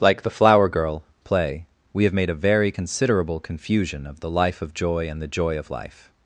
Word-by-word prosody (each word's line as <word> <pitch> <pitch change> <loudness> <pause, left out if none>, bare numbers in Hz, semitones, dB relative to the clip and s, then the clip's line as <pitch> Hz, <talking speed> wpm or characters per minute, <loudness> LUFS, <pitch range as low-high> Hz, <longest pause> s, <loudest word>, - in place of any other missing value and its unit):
Like - - +5
the - - -2
flower 105 -2 +7
girl 80 -2 -3 0.2
play, 80 +3 -2 0.3
we 100 +2 +1
have 100 -2 +3
made 90 -2 +1
a - - -3
very 100 +5 +2
considerable 90 - -1
confusion 85 -3 -3
of 70 +2 -15
the 80 - -7
life 90 +1 0
of 80 -1 -8
joy 85 -1 -2
and 80 +1 -9
the 75 - -7
joy 80 -1 -2
of - - -13
life. - - -12
85 Hz, 210 wpm, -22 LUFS, 80-100 Hz, 0.3 s, flower